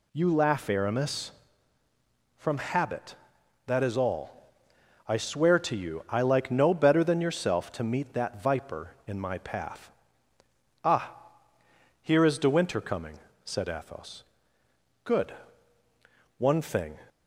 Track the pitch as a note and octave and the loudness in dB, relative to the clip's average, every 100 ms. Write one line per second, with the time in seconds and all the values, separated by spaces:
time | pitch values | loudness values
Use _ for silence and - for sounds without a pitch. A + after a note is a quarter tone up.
0 | _ D3 F3 D#3 D3+ C#3+ - G2 G2+ A#2 | _ 0 2 4 4 2 0 0 0 0
1 | C#3+ - - - _ _ _ _ _ _ | -4 -6 -10 -16 _ _ _ _ _ _
2 | _ _ _ _ - C#3+ - F3+ C#3+ F2 | _ _ _ _ -2 -2 -2 -2 -2 -6
3 | - - _ _ _ _ - B2+ C3 A2+ | -12 -20 _ _ _ _ -2 0 0 2
4 | B2 E2 C#2+ - - _ _ _ _ _ | 0 -2 -8 -18 -20 _ _ _ _ _
5 | - A2+ - C#3+ E3 F3 E3+ A2 F2 D#2+ | -4 -2 -2 2 4 4 2 -6 -6 -8
6 | - A#2 B2+ C3 C3 B2+ D3 F3+ C#3+ D#3 | -4 0 2 2 2 2 4 6 6 6
7 | E3 E3+ E3+ - G#2 F2 - - A2+ B2+ | 2 0 -2 -2 0 0 -2 -6 -4 -4
8 | C#3 B2 A#2+ G#2 C#3 C3+ - D#2 E2+ - | -4 -4 -6 -2 0 0 -2 -12 -12 -16
9 | - G2+ F#2+ F2+ - G#2 E2 - - _ | -10 -6 -6 -6 -6 -8 -8 -12 -18 _
10 | _ _ _ _ _ _ _ _ D#3+ D3+ | _ _ _ _ _ _ _ _ 0 0
11 | - - - - _ _ _ _ _ _ | 0 -16 -20 -20 _ _ _ _ _ _
12 | - D#3+ D#3+ C#3 C#3 D3+ F3 G#2+ - F#2 | 2 6 6 4 2 4 0 -4 -4 -6
13 | D#2+ D2+ - _ - - F2 D#2+ - E2 | -6 -14 -20 _ -8 -4 -4 -6 -10 -16
14 | - - _ _ _ _ _ _ _ _ | -16 -18 _ _ _ _ _ _ _ _
15 | - A3+ - - - _ _ _ _ _ | -2 -2 -2 -10 -20 _ _ _ _ _
16 | _ _ _ _ C3 D#3+ - G2+ D#2 D2+ | _ _ _ _ 0 0 0 -4 -4 -14
17 | - _ | -20 _